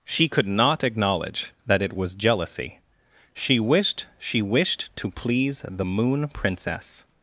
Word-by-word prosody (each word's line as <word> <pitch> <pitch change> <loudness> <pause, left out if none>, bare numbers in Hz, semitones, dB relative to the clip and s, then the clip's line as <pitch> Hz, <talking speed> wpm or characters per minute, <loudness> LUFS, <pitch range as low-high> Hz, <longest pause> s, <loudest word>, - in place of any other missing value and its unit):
She 165 - +3
could 115 - +1
not 115 +10 +3
acknowledge 100 -8 -1
that 100 0 +3
it 100 - -2
was 95 -1 -4
jealousy. 115 +3 -1 0.5
"She 130 -3 +3
wished 155 - +2
she 115 - -1
wished 120 - +1
to 105 - -5
please 130 +7 -1
the 95 0 -5
Moon 125 +10 0
Princess." 95 -9 -5
110 Hz, 140 wpm, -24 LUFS, 100-135 Hz, 0.5 s, She